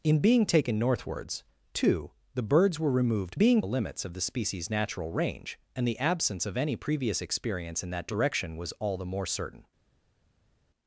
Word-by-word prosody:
In 155 -1 +5
being 220 +6 +6
taken 125 -9 +3
northwards, 125 +2 -2 0.3
too, - - +2 0.2
the 125 - -2
birds 155 - +4
were 155 -3 +2
removed 115 -8 0
being 225 +1 +5
the - - -4
limits 130 -3 -2
of 90 -2 -8
the 95 - -9
species' 95 -3 -2
natural 105 -6 -2
range, - - -3 0.2
and 125 -1 -1
the 115 -2 -1
absence 140 - +1
of - - -6
any 135 -1 0
previous 130 -9 -1
experience 85 -1 -3
in 90 - -8
that 90 -1 -5
direction 80 -1 -1
was 85 +1 -6
all 100 -3 -3
the 90 -1 -7
more 95 0 -3
certain. - - -4
115 Hz, 175 wpm, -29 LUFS, 95-150 Hz, 0.3 s, being